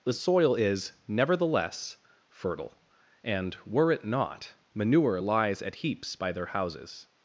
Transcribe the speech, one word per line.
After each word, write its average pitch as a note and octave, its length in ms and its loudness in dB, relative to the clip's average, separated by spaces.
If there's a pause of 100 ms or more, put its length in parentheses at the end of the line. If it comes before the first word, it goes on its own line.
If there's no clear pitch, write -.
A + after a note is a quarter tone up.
The B2+ 100 0
soil E3 420 4
is, G2+ 380 0 (140)
nevertheless, C3+ 880 0 (300)
fertile, D#2 460 -6 (500)
and, F#2+ 320 -2 (120)
were D3 240 2
it C#3+ 120 0
not, G#2+ 520 -4 (180)
manure A2 480 4
lies G#2 420 0
at G2 140 -8
heaps - 420 -6
by F#2 200 -4
their F2 140 -4
houses. E2 600 -6 (160)